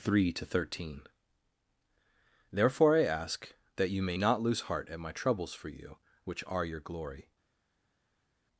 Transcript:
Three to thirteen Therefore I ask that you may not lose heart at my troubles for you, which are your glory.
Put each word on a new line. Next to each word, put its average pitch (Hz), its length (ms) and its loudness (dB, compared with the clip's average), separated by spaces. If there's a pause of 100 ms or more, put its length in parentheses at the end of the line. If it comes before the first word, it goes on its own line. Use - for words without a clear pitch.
Three 98 300 4
to - 140 -8
thirteen 80 560 -4 (1500)
Therefore 135 460 6
I 151 60 6
ask 80 500 -4 (220)
that 95 120 2
you 98 140 0
may 90 160 -2
not 107 260 2
lose 117 200 0
heart 80 260 -4
at 82 100 -10
my 82 140 -8
troubles 98 420 -2
for - 140 -12
you, 69 300 -14 (260)
which - 240 -8
are 90 180 -2
your 80 140 -6
glory. 76 500 -10 (1300)